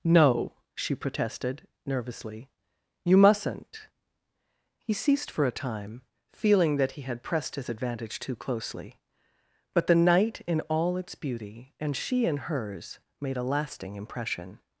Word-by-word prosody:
"No," 155 -8 +6 0.2
she - - -2
protested, 130 +4 -4 0.2
nervously. 125 -2 -6 0.5
"You 180 +2 +7
mustn't." 210 - +4 1.0
He 220 - +1
ceased 280 +7 +1
for 150 - +1
a 130 - +2
time, 110 -2 -6 0.3
feeling 180 -9 +4
that 135 -1 +1
he 145 - -10
had 120 -2 -5
pressed 160 +3 -2
his 135 -3 -6
advantage 120 -1 -4
too 130 - -5
closely. 115 0 -6 0.7
But - - +2
the 170 - +7
night 175 +6 +5
in 165 -2 +1
all 165 +4 0
its 185 -1 -6
beauty, 120 -1 -8
and 150 -2 -2
she 250 - +1
in 150 - +1
hers 130 - -6 0.2
made 135 -2 -4
a 125 - -2
lasting 130 -8 -3
impression. 100 -3 -6
140 Hz, 140 wpm, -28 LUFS, 120-170 Hz, 1.0 s, You